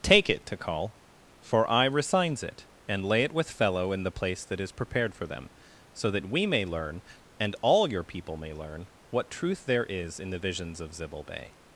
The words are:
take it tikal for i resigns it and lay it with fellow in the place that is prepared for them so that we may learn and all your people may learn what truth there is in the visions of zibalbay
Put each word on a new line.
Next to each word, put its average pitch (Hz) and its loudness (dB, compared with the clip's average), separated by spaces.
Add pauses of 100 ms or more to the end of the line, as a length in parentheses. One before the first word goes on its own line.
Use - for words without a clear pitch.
take 196 8
it 82 0
tikal 87 -4 (460)
for - 2
i 123 6
resigns 147 2
it - -10 (200)
and 98 -2
lay 107 6
it 147 0
with 160 0
fellow 95 2
in 95 -2
the 90 0
place 92 -4
that 95 -4
is 95 -4
prepared 117 -2
for 85 -6
them 76 -10 (440)
so - 0
that 95 -2
we 170 2
may 131 0
learn 82 -6 (360)
and 104 -2
all 175 6
your 92 -2
people 82 -10
may 78 -10
learn 78 -10 (200)
what 120 -2
truth 180 -4
there 120 2
is 87 -6
in 95 -8
the 92 -4
visions 87 -4
of 80 -10
zibalbay 78 -10 (240)